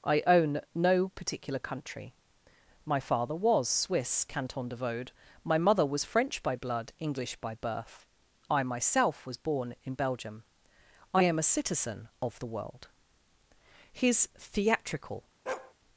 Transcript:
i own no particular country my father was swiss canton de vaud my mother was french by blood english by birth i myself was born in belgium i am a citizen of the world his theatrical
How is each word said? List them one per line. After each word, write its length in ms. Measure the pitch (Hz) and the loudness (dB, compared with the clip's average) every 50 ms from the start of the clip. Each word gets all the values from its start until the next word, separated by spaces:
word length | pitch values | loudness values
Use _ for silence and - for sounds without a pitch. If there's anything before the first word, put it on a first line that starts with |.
| - | 2
i 200 | - 151 147 - | 2 2 2 6
own 360 | 160 180 175 160 147 143 - - _ _ | 6 6 6 6 4 0 -4 -6 _ _
no 360 | 170 170 180 185 185 185 190 | 0 2 4 4 4 2 0
particular 500 | _ - 175 - - - - - 135 127 | _ -8 -6 -6 -6 -6 -6 -6 -6 -6
country 540 | - - 143 123 - - - 110 104 120 _ _ _ _ _ _ _ - _ _ _ _ _ _ _ | -4 -6 -8 -8 -8 -10 -12 -12 -12 -14 _ _ _ _ _ _ _ -20 _ _ _ _ _ _ _
my 140 | 156 147 135 | -2 -2 -2
father 360 | - - 139 117 120 123 151 | 2 0 0 0 2 -2 -4
was 340 | 170 196 233 226 156 123 - | 0 2 4 4 4 2 2
swiss 560 | - - - - 185 147 120 - - - - | 0 0 0 0 0 0 2 2 2 0 0
canton 460 | - - 143 131 127 - 139 123 123 | -2 -4 -4 -4 -4 -6 -6 -6 -6
de 60 | 120 | -6
vaud 360 | 117 127 120 117 117 127 - _ _ - - - - _ | -4 -4 -4 -4 -4 -8 -10 _ _ -20 -20 -20 -12 _
my 140 | 165 160 160 | 0 2 4
mother 260 | 170 196 220 202 156 | 4 4 4 4 4
was 220 | 135 143 143 - | 2 2 -2 -4
french 360 | - - 226 262 - - - | 0 0 0 0 0 -6 -4
by 140 | - 151 131 | -2 -2 -2
blood 360 | 120 - 127 120 117 113 - - _ | -2 -4 -4 -4 -4 -6 -8 -10 _
english 360 | 160 151 135 131 123 - - | -4 -4 -2 -4 -4 -6 -8
by 180 | - - 113 110 | -8 -8 -8 -8
birth 500 | - - 117 110 113 117 - - - - _ _ _ _ _ _ _ _ | -6 -6 -4 -4 -6 -8 -10 -18 -20 -20 _ _ _ _ _ _ _ _
i 140 | - 151 143 | 0 0 0
myself 640 | 131 127 123 123 - - - 262 247 175 143 - - | 2 0 -2 -2 0 2 2 4 2 2 0 -4 -10
was 120 | 131 120 | -12 -12
born 360 | - _ 160 151 135 123 120 117 _ _ | -6 _ -2 -2 -2 -2 -4 -8 _ _
in 100 | 131 131 | -8 -4
belgium 500 | - 139 131 127 120 - 110 107 110 - _ _ _ _ _ _ _ _ _ - - - _ - | -2 0 0 0 -2 -6 -12 -12 -14 -18 _ _ _ _ _ _ _ _ _ -20 -20 -14 _ 2
i 100 | 185 180 | 4 4
am 140 | 175 160 | 4 4
a 120 | 156 156 - | 4 2 2
citizen 600 | - 302 - - 185 - - 117 104 98 107 - _ _ | 2 2 0 -2 -2 -2 -2 -2 -4 -8 -12 -16 _ _
of 160 | - 120 - | -6 -6 -4
the 80 | - 127 | -6 -8
world 420 | 117 113 104 104 - - 131 - - _ _ _ _ _ _ _ _ _ _ _ _ - _ _ - - - - _ | -6 -6 -6 -8 -8 -12 -16 -20 -20 _ _ _ _ _ _ _ _ _ _ _ _ -20 _ _ -20 -20 -20 -20 _
his 360 | - - 262 247 233 - - - _ | -4 2 2 4 4 4 2 0 _
theatrical 840 | - - - - 208 196 220 - - _ - - 143 - - 101 98 _ _ _ _ _ - - - - - _ _ _ _ _ | -20 -20 -6 -4 0 2 2 0 0 _ -8 -8 -8 -8 -10 -10 -12 _ _ _ _ _ -8 -8 -8 -10 -18 _ _ _ _ _